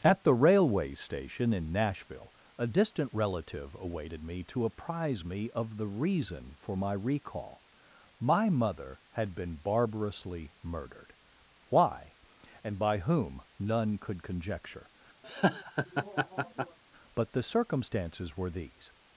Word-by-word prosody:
At 195 0 +8
the - - +9
railway 130 - +7
station 115 - -1
in 80 -6 -2
Nashville 100 -1 -2 0.2
a 120 - 0
distant 165 - +2
relative 90 -9 -2
awaited 85 -3 -7
me 85 +2 -7
to 120 +4 -1
apprise 155 - -2
me 100 +7 -5
of 110 -2 -3
the 110 -1 -2
reason 100 - -2
for 100 - -6
my 100 +1 0
recall: 130 +9 -4 0.6
my 210 - +5
mother 105 - 0
had 105 -6 -2
been 85 -2 -6
barbarously 100 -5 -1
murdered 85 -1 -9 0.6
why - - +4 0.5
and 105 -3 -5
by 105 0 +4
whom 110 - +1 0.2
none 105 0 +1
could 95 -5 -7
conjecture, 90 -2 -7 2.3
but 115 -1 0
the 130 - +1
circumstances 100 - -1
were 90 -1 -2
these. 85 -6 -10
105 Hz, 120 wpm, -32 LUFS, 85-120 Hz, 2.3 s, the